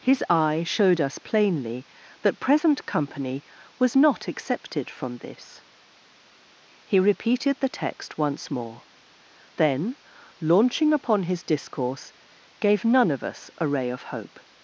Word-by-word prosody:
His 265 +1 +3
eye 160 -1 +3
showed 180 0 +3
us 135 -3 -1
plainly 150 - -1 0.4
that - - +2
present 295 +1 +3
company 140 -2 -3 0.3
was 255 -1 +2
not 280 +1 +4
excepted 170 - -4
from 125 -1 -8
this. - - -15 1.2
He 195 - +3
repeated 245 +8 +2
the 270 - 0
text - - -7
once 150 -2 -2
more, 120 -4 -7 0.7
then, 155 - +1 0.4
launching 240 - +4
upon 220 -9 +1
his 180 0 -3
discourse, 135 -4 -4 0.5
gave 210 +2 +3
none 240 - +5
of 135 - -3
us - - -8
a 160 - 0
ray 130 -3 -1
of 125 - -7
hope. - - -10
175 Hz, 130 wpm, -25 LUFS, -, 1.2 s, none